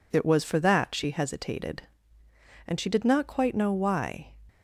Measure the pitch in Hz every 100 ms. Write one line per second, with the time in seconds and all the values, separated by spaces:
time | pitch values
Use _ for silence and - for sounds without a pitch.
0 | _ 160 160 156 - 165 185 185 - -
1 | 147 143 143 - - - - - - _
2 | _ - _ _ _ - - 170 202 214
3 | 233 277 285 - 254 208 208 190 196 185
4 | 82 - - - - _